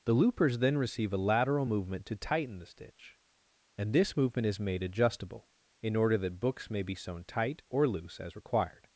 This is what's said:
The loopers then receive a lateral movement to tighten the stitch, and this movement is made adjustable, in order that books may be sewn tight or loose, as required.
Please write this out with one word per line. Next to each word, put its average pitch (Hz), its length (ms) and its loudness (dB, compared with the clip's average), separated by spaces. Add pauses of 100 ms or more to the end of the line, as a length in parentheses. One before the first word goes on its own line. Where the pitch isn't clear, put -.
The 117 80 4
loopers 147 440 4
then 131 200 2
receive 113 360 -2
a 98 40 0
lateral 123 500 2
movement 95 400 -2
to 110 100 -4
tighten 131 420 -4
the 85 80 -14
stitch, - 520 -20 (580)
and 104 160 -2
this 139 260 4
movement 123 300 2
is 101 140 0
made 92 220 -2
adjustable, 104 680 -2 (320)
in 110 160 -2
order 113 220 4
that 92 200 -2
books 127 320 -4
may 101 120 -2
be 92 120 -4
sewn 87 300 -10
tight 117 440 -4
or 139 200 2
loose, 87 320 -6
as 90 160 -10
required. - 500 -2 (100)